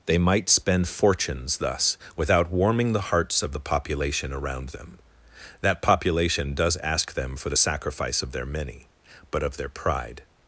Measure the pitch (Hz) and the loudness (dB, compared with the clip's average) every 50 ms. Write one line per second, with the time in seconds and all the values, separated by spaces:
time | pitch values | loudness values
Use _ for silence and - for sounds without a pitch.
0 | _ - 85 85 87 90 95 110 - - - - - - 92 90 90 85 - - | _ 2 2 4 4 4 4 2 4 4 2 4 4 2 2 2 2 0 2 4
1 | - 104 95 - - - 69 64 64 71 - - - 65 65 - - - - - | 4 4 4 4 0 -4 -4 -8 -4 -4 -2 -2 -2 -4 -2 0 0 0 0 -2
2 | - - - - 80 87 95 85 87 82 92 90 92 107 113 117 120 117 110 104 | -12 -14 -6 -4 2 4 4 4 4 2 2 2 4 4 4 2 2 2 0 0
3 | 95 - - 85 85 - - - - 71 69 73 - - 80 73 - - 73 71 | 0 2 2 0 2 2 0 0 0 -2 -6 -6 -4 -2 -2 -2 0 -2 -4 -2
4 | 71 73 73 - - 67 67 67 69 69 67 65 65 64 - - - - - - | -2 -2 -2 -4 -4 -4 -6 -6 -6 -6 -6 -6 -8 -10 -12 -14 -14 -16 -20 -20
5 | - _ _ - - - - - - - - - - 98 95 - - - 101 90 | -20 _ _ -20 -20 -20 -20 -20 -20 -20 -12 -2 0 0 0 2 4 2 2 4
6 | - 92 82 82 87 82 - - 71 69 71 69 85 85 82 - - 78 80 80 | 4 0 2 2 2 2 0 0 -2 -2 0 0 2 2 0 0 -2 -2 -2 -2
7 | - - - - 65 65 67 67 - 71 69 - - 87 76 73 - - - - | -2 -2 -4 -6 -6 -6 -8 -8 -6 0 2 2 2 2 0 -2 -4 -6 -4 -4
8 | 65 62 62 - 67 64 64 65 62 65 73 78 76 64 62 - - _ _ _ | -4 -4 -2 -4 -6 -6 -6 -8 -6 -4 -6 -6 -6 -6 -10 -16 -20 _ _ _
9 | _ - - - - _ - 76 76 71 - - 69 71 - - - 87 71 65 | _ -20 -20 -20 -12 _ -4 -2 -2 -2 -4 -6 -10 -8 -10 -4 -2 -2 -2 -2
10 | 60 57 57 - - _ _ _ _ | -4 -8 -14 -16 -20 _ _ _ _